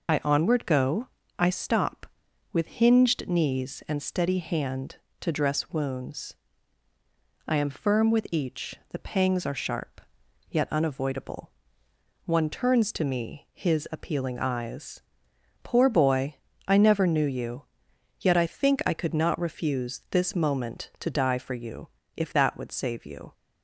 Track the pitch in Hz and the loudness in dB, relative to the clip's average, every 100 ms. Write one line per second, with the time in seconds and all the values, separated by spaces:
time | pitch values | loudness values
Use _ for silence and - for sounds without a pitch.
0 | - 156 147 147 175 240 - 147 131 180 | 0 0 2 2 2 0 2 2 2 -2
1 | 254 _ _ - 175 - - 220 156 - | -6 _ _ -2 -2 -2 -2 0 0 -6
2 | - _ _ _ _ 165 160 - 233 247 | -20 _ _ _ _ -4 -4 4 6 8
3 | 247 - - 175 151 131 131 - - 147 | 6 0 -2 0 2 0 -4 -10 -6 -4
4 | - - 175 185 165 160 139 131 131 - | -4 -2 0 -2 -2 -2 -2 -4 -8 -14
5 | _ _ - 147 143 143 - 160 143 127 | _ _ -6 0 -2 -2 -4 -4 -2 -4
6 | 127 147 - - _ _ _ _ _ _ | -8 -12 -14 -18 _ _ _ _ _ _
7 | _ _ _ _ - 156 143 - 208 214 | _ _ _ _ -4 -2 -2 -2 0 2
8 | 220 226 - 160 131 - - - _ - | 2 0 0 -4 -4 -8 -12 -14 _ -12
9 | - 190 185 185 156 139 - 120 - - | -4 0 2 2 -2 -6 -4 -6 -6 -18
10 | - _ _ _ _ 160 139 156 160 135 | -20 _ _ _ _ -2 0 0 -2 -2
11 | 135 135 - - - _ _ _ _ _ | -4 -4 -8 -12 -12 _ _ _ _ _
12 | _ _ - 165 156 - 247 247 214 - | _ _ -2 0 0 0 2 2 2 -2
13 | 143 127 117 143 _ - 180 156 - - | -2 -2 -6 -12 _ -4 0 0 -2 -12
14 | - 147 131 123 131 123 117 127 - - | -4 -4 -2 -4 -4 -4 -6 -10 -14 -18
15 | _ _ _ _ _ _ - 240 262 208 | _ _ _ _ _ _ 0 4 6 6
16 | 139 131 139 - _ _ - 196 214 202 | 4 4 -2 -8 _ _ 2 6 6 6
17 | 185 156 147 127 120 123 - _ _ _ | 4 2 0 -2 -6 -8 -14 _ _ _
18 | _ _ - 175 170 - 277 277 - 170 | _ _ 2 2 2 0 2 2 0 -2
19 | 156 151 165 - 170 - 156 135 123 - | -2 0 0 0 -4 -2 -2 -2 -4 -10
20 | _ 180 180 175 156 139 120 - - _ | _ 0 0 0 0 0 -4 -8 -16 _
21 | 165 135 131 127 - 123 117 143 - _ | -4 0 0 0 -4 -8 -6 -10 -14 _
22 | _ - 160 143 135 - 123 - 131 117 | _ -6 -2 2 2 0 -10 -6 -4 -6
23 | - 71 - _ _ _ | -10 -12 -14 _ _ _